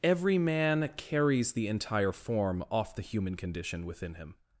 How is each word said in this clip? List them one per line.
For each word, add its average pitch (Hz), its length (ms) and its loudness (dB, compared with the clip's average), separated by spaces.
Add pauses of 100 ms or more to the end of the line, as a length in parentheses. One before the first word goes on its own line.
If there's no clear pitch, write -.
Every 180 340 4
man 156 600 2
carries 143 560 2
the 110 140 0
entire 104 440 0
form 98 600 -2
off 107 240 -2
the 98 80 -6
human 95 320 -2
condition 87 500 -6
within 85 300 -8
him." 78 220 -14 (220)